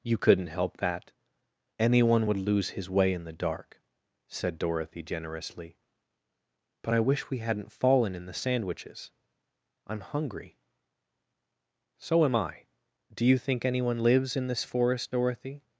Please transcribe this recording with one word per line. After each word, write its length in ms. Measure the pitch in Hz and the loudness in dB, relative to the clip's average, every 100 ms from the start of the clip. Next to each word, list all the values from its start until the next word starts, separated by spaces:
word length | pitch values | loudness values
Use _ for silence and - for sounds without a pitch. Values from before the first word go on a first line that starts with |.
"You 140 | 117 113 | 0 2
couldn't 300 | - 95 87 | 6 6 2
help 300 | 90 92 - | -4 -4 -2
that; 340 | 90 87 - _ _ _ _ _ _ - | -4 -4 -10 _ _ _ _ _ _ -2
anyone 500 | 117 123 117 117 107 | 4 4 6 4 2
would 120 | 101 | 0
lose 320 | 95 104 92 | 2 0 0
his 200 | - 92 | -8 -2
way 220 | 95 95 | 2 2
in 120 | 90 | 0
the 80 | 82 | -8
dark," 500 | 80 85 78 - - _ _ _ _ _ | -4 -4 -4 -10 -20 _ _ _ _ _
said 300 | - 92 82 | -6 -6 -2
Dorothy 440 | 85 82 80 85 | -2 -2 -4 -10
generously. 720 | 80 85 80 80 - - 82 _ _ _ _ _ _ _ _ _ _ _ | -8 -8 -6 -10 -10 -14 -16 _ _ _ _ _ _ _ _ _ _ _
"But 120 | - | 0
I 80 | 117 | 2
wish 300 | 113 139 - | 2 0 -4
we 80 | 123 | -6
hadn't 340 | 110 104 101 | -4 -4 -6
fallen 420 | _ 127 131 107 | _ 2 4 2
in 120 | 90 90 | -4 -10
the 80 | |
sandwiches. 760 | 90 127 127 95 85 90 - - _ _ _ _ _ _ _ - | -6 -2 -2 -2 -6 -10 -16 -20 _ _ _ _ _ _ _ -10
I'm 140 | 107 | -10
hungry!" 560 | 98 147 147 90 - _ _ _ _ _ _ _ _ _ _ _ _ _ _ _ | -6 -6 -6 -10 -14 _ _ _ _ _ _ _ _ _ _ _ _ _ _ _
"So 260 | - 170 | 0 2
am 120 | 147 120 | 4 2
I. 300 | 82 - _ _ _ _ _ | 0 -8 _ _ _ _ _
Do 120 | - | 0
you 140 | 120 131 | 4 4
think 260 | - 127 | 2 -2
anyone 360 | 131 127 123 120 | -2 0 -2 2
lives 360 | 117 131 131 135 | 4 4 2 -4
in 100 | 127 | -4
this 180 | 123 | -6
forest, 480 | - 127 123 127 - | -4 0 0 0 -4
Dorothy?" 520 | 123 123 120 135 139 _ | -2 -2 -2 -12 -14 _